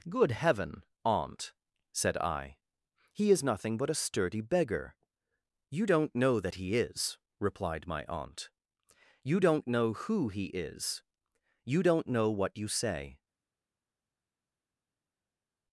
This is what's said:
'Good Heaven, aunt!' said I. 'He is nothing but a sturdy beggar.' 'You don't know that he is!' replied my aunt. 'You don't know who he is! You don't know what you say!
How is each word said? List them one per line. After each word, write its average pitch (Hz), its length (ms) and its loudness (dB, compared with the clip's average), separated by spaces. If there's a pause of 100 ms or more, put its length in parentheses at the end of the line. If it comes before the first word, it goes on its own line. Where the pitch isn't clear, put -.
'Good 196 220 4
Heaven, 104 520 0 (220)
aunt!' 82 480 -2 (380)
said - 260 0
I. 69 400 -4 (560)
'He 208 160 2
is 170 140 8
nothing 113 340 0
but 139 120 0
a 156 60 -2
sturdy 107 460 -2
beggar.' 110 540 -2 (760)
'You 196 180 -2
don't 156 300 2
know 123 240 4
that 92 160 -4
he 95 200 -2
is!' - 420 -2 (200)
replied 90 480 -4
my 76 200 -6
aunt. 69 440 -10 (760)
'You 160 160 0
don't 156 280 2
know 120 260 2
who 185 340 -2
he 98 180 -4
is! - 560 -6 (600)
You 151 180 0
don't 165 260 4
know 113 220 2
what 98 260 0
you 104 120 -4
say! 71 520 -4 (2500)